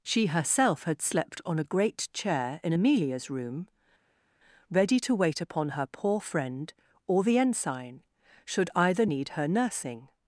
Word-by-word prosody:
She 225 -3 +2
herself 170 - +3
had 160 -3 -3
slept 160 -4 -1
on 170 -3 -2
a - - 0
great 195 +8 -1
chair 145 - -2
in 170 -2 0
Amelia's 165 - +2
room, 135 - -7 1.0
ready 195 +8 +4
to 255 -3 +1
wait 170 -5 +1
upon 155 -3 -3
her 140 -1 -3
poor 205 +9 -2
friend 150 -5 -5 0.3
or 190 +1 +3
the 235 +1 +4
ensign, 135 - -1 0.4
should 190 -3 -1
either 180 +5 +4
need 140 -9 -1
her 150 -3 -3
nursing. 150 - -2
170 Hz, 150 wpm, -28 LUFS, 140-205 Hz, 1.0 s, ready